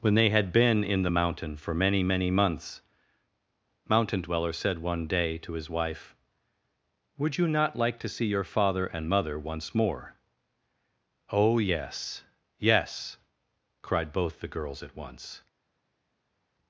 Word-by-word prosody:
When 105 Hz, -2 st, +4 dB
they 110 Hz, -1 st, +7 dB
had 105 Hz, -3 st, +3 dB
been 115 Hz, -1 st, +5 dB
in 100 Hz, -2 st, +1 dB
the 90 Hz, -, +1 dB
mountain 85 Hz, -3 st, -1 dB
for 80 Hz, +2 st, -5 dB
many, 95 Hz, +2 st, +3 dB
many 95 Hz, -1 st, +1 dB
months, 95 Hz, -5 st, 0 dB, 1.1 s
Mountain 110 Hz, -3 st, +2 dB
Dweller 85 Hz, -1 st, -2 dB
said 85 Hz, +1 st, -1 dB
one 85 Hz, -1 st, -3 dB
day 85 Hz, -2 st, 0 dB
to 85 Hz, -, -10 dB
his 80 Hz, -2 st, -7 dB
wife: 80 Hz, -4 st, -4 dB, 1.0 s
'Would 145 Hz, 0 st, -1 dB
you 175 Hz, -1 st, +3 dB
not 155 Hz, 0 st, +1 dB
like 120 Hz, 0 st, 0 dB
to -, -, -5 dB
see 115 Hz, -, -3 dB
your 100 Hz, -3 st, 0 dB
father 95 Hz, -3 st, +1 dB
and 80 Hz, -2 st, -6 dB
mother 80 Hz, -7 st, +1 dB
once 80 Hz, +4 st, -7 dB
more?' 110 Hz, -7 st, -1 dB, 1.2 s
'Oh, 105 Hz, +3 st, +4 dB
yes, 90 Hz, -8 st, -2 dB, 0.3 s
yes!' -, -, +2 dB, 0.6 s
cried 80 Hz, -3 st, -2 dB
both 85 Hz, -4 st, -2 dB
the -, -, -7 dB
girls 75 Hz, -3 st, -7 dB
at -, -, -14 dB
once. -, -, -12 dB
90 Hz, 145 wpm, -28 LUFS, 80-105 Hz, 1.2 s, they